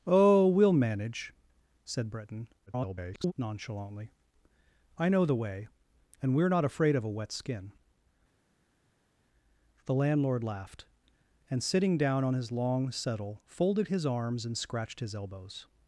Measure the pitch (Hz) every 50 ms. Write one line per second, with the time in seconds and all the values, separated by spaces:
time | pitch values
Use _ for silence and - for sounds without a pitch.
0 | _ - 180 190 196 202 202 196 190 190 180 190 208 202 180 143 123 113 107 101
1 | 104 113 117 - - - _ _ _ _ _ _ _ _ _ _ _ - - 127
2 | 113 110 107 113 107 - 110 110 117 - _ _ _ 98 - 127 101 95 95 92
3 | 90 90 98 - - 175 - - 123 107 107 101 - - 110 101 101 101 104 104
4 | 107 113 _ _ _ _ _ _ _ _ _ _ _ _ _ _ _ _ _ -
5 | 165 185 190 190 180 151 135 113 113 104 95 98 107 - _ _ _ _ _ _
6 | _ _ - _ - 131 127 143 175 185 180 175 151 135 - - 160 151 147 131
7 | 110 110 104 110 107 - - - - - 123 101 92 101 - _ _ _ _ _
8 | _ _ _ _ _ _ _ _ _ _ _ _ _ _ _ _ _ _ _ _
9 | _ _ _ _ _ _ _ _ _ _ _ _ _ _ _ _ _ - 131 135
10 | 139 143 151 151 139 135 127 120 113 110 104 98 95 - - - - _ _ _
11 | _ _ _ _ _ _ _ _ _ _ 135 123 - - - 185 190 190 175 151
12 | 147 139 135 135 131 131 127 127 123 110 120 120 123 127 127 131 131 131 120 -
13 | - 131 113 104 104 101 107 - _ _ - - 175 190 208 214 202 160 190 185
14 | 156 139 123 120 117 117 120 120 107 117 117 - - - - 117 113 - - -
15 | 123 107 104 104 101 98 98 95 95 101 - - - _ _ _ _